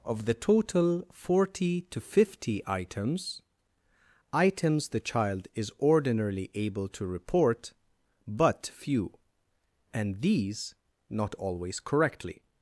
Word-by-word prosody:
Of 110 -2 -4
the 115 - +3
total 175 - +3
forty 180 -1 +1
to 180 - -9
fifty 195 - +2
items 100 - -4 0.9
items 160 -3 +3
the 110 - -2
child 100 -5 -1
is 110 0 -4
ordinarily 115 -11 +3
able 100 -2 -3
to 100 - -8
report 105 - +1 0.5
but - - +2
few, - - -3 0.7
and 105 -2 -3
these 100 - 0 0.3
not 105 -1 -3
always 90 0 -5
correctly. 150 -1 0
115 Hz, 105 wpm, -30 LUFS, -, 0.9 s, the